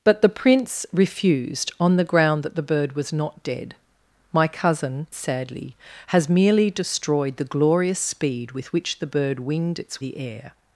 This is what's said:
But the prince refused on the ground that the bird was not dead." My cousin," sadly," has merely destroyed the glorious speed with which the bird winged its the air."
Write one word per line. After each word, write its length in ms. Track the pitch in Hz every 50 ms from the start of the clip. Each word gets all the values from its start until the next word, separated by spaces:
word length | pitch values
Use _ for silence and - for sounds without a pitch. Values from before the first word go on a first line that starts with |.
| _
But 180 | 220 208 214
the 80 | - 196
prince 560 | - - - 254 254 262 247 - - - - -
refused 800 | - 175 196 - - - - 190 151 131 123 - 143 - - - - _
on 160 | 175 180 180
the 80 | 180 175
ground 400 | 175 - 165 160 156 156 151 143
that 120 | - -
the 80 | 165 147
bird 320 | 139 160 147 143 135 135
was 180 | 143 139 - 160
not 300 | 151 151 151 - - _
dead." 320 | - 127 - - - - _ _ _ _ _ _ _ _ _ _ _ -
My 140 | 160 160
cousin," 580 | 156 - - - 175 160 - - 131 131 139 156 _ -
sadly," 640 | - - - 131 127 131 131 127 - - 131 - _ - - - - -
has 200 | - - 180 151
merely 440 | 143 175 180 190 202 214 214 214 208
destroyed 640 | 185 - 180 - - - - - 147 147 139 139 131
the 80 | - 143
glorious 560 | 127 - 143 147 151 165 180 185 185 190 -
speed 500 | - - - _ 160 143 127 120 120 117
with 220 | 127 131 135 -
which 260 | - 175 - - -
the 80 | - 165
bird 320 | 143 - 147 143 139 135
winged 400 | 127 123 131 151 160 170 170 170
its 240 | - - _ - -
the 180 | 135 127 -
air." 380 | - 135 120 107 98 - - _ _ _ _ _